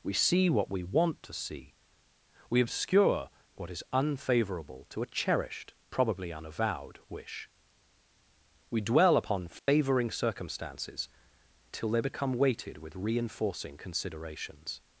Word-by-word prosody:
We 100 Hz, -, -3 dB
see 180 Hz, -, +5 dB
what 160 Hz, -, +2 dB
we 95 Hz, -2 st, -2 dB
want 160 Hz, -, +2 dB
to -, -, -14 dB
see, -, -, -7 dB, 0.7 s
we 120 Hz, -, +4 dB
obscure 125 Hz, -, +4 dB, 0.3 s
what 85 Hz, -, -8 dB
is 90 Hz, -2 st, -6 dB
unfavorable 115 Hz, -, 0 dB
to -, -, -4 dB
a -, -, -6 dB
cherished, -, -, -1 dB, 0.2 s
probably 95 Hz, -9 st, 0 dB
unavowed, 80 Hz, 0 st, -4 dB
wish. -, -, -9 dB, 1.2 s
We 115 Hz, -, +1 dB
dwell 130 Hz, -, +7 dB
upon 95 Hz, -4 st, 0 dB
favoring 135 Hz, -, +2 dB
circumstances -, -, -4 dB, 0.6 s
till 110 Hz, -, -3 dB
they 115 Hz, 0 st, +3 dB
become 135 Hz, +1 st, -2 dB
weighted 125 Hz, -, +1 dB
with 80 Hz, +1 st, -13 dB
reinforcing 110 Hz, -7 st, -2 dB
considerations. 80 Hz, -2 st, -6 dB
115 Hz, 120 wpm, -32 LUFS, 85-130 Hz, 1.2 s, dwell